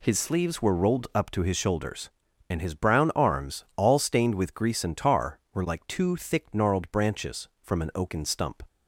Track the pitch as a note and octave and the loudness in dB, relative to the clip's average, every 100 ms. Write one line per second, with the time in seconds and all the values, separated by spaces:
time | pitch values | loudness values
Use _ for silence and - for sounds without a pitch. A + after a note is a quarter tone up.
0 | - G2+ - E3 F3 - A2 F2 G2 B2+ | 0 0 0 0 -2 0 0 4 4 2
1 | B2 G#2 G2 - F2+ F2+ G#2 E2+ C#2 - | 0 -2 -2 -2 0 0 -2 -2 -6 -10
2 | - _ _ _ _ E2+ F2+ D2+ A2 B2 | -16 _ _ _ _ -6 -6 0 4 4
3 | D#3 - B2+ C#2 C#2 - _ - G#2 C#3+ | 4 2 2 0 -6 -12 _ 2 4 4
4 | - B2 A#2+ G2 F2+ - A2+ A2+ F2 D#2 | 2 2 2 2 -2 0 -2 0 -4 0
5 | C#3 A2 B1+ - _ G2 F2 E2+ - - | 2 2 0 -8 _ -4 -4 -4 -6 -2
6 | F3+ F3 - D#3+ _ G#2+ G#2 F#2+ E2 G#2+ | -2 -2 -2 -4 _ 0 2 2 0 0
7 | G#2 G#2 C#2 - - _ - F2 D#2 - | 0 -2 -8 -10 -14 _ -4 -2 -2 -4
8 | F#2 D#2+ D2 - D#2 - - _ | -4 -4 -4 -4 -4 -6 -20 _